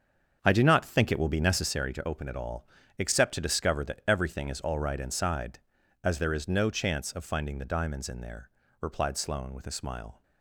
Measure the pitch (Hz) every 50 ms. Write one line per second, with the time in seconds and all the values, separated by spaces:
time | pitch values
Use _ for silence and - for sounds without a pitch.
0 | _ _ _ _ _ _ _ _ _ - 95 113 123 156 160 - - - - 127
1 | 113 - - 67 80 76 78 78 78 92 92 - 85 - - 76 67 65 65 -
2 | - 82 73 - 73 67 62 64 60 58 60 58 _ _ _ - _ _ _ -
3 | 95 - - - 127 - - - 78 76 - - - 92 80 73 71 - - -
4 | _ - 87 87 90 82 - - 71 69 69 - - 80 80 76 73 73 69 67
5 | 65 65 - - 92 90 82 69 62 60 - - _ _ _ _ _ _ _ _
6 | - 92 85 71 85 80 78 76 - - 92 98 107 110 - - - 98 80 71
7 | - - - 87 - - 87 78 73 73 71 67 67 64 85 82 82 80 71 67
8 | 64 - 62 60 60 58 57 57 58 _ _ _ _ _ _ _ - 80 - -
9 | 80 71 69 - - - 76 69 64 65 65 65 - - - - - 71 62 60
10 | 53 57 - _ _ _ _ _